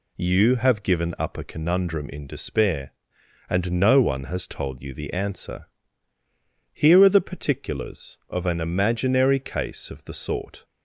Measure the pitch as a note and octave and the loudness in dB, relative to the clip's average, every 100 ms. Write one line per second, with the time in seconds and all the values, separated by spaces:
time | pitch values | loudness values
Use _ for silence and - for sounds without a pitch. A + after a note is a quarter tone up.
0 | _ - F2+ F2+ A2+ B2 B2+ A#2+ - E2+ | _ -4 0 4 4 4 2 0 0 0
1 | E2+ - D#2 - D2 D#2+ D#2+ F2+ F2+ D#2+ | 0 -2 -4 -4 -8 -4 -2 0 0 -2
2 | C#2 D2 C#2 - - A2 G#2+ D2 C2+ _ | -6 -8 -10 -8 -2 0 2 0 -6 _
3 | _ _ _ _ _ F#2+ F2+ F2+ G2+ C3+ | _ _ _ _ _ -2 0 2 4 4
4 | F2 C2+ C2+ F#2 - - C2+ B1+ C2+ C2+ | 2 -2 -4 -6 -6 -6 -6 -4 -10 -8
5 | D2 F2+ G2+ F#2+ - A1 - _ _ _ | -6 -2 -4 -4 -8 -10 -12 _ _ _
6 | _ _ _ _ _ _ _ - D3+ F3+ | _ _ _ _ _ _ _ 0 6 8
7 | G3 G3 - - - C3 - C#2 A1+ - | 8 6 0 -6 -2 -2 -2 -6 -6 -10
8 | - - _ F2+ F2 E2+ E2 F2+ G#2 A#2+ | -14 -16 _ -2 0 0 0 0 0 0
9 | C3 C3 C3 C#3 - - A#1+ - - C#2 | 0 2 2 2 -2 -4 -4 -6 -10 -10
10 | - D2+ - C#2+ - - _ _ | -10 -8 -4 -4 -6 -16 _ _